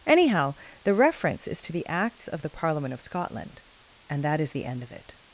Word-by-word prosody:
Anyhow, 260 - +6 0.3
the 200 - +4
reference 270 +10 +3
is - - 0
to 175 - 0
the 170 - -3
Acts 205 +10 -1
of - - -7
the 155 - -5
Parliament 150 -4 -2
of 125 - -8
Scotland, 180 -1 -6 0.5
and 145 -1 -3
that 150 +1 +1
is 150 - -2
the 135 - -5
end 125 0 -7
of 120 - -13
it. - - -16
155 Hz, 215 wpm, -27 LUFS, 140-200 Hz, 0.5 s, Anyhow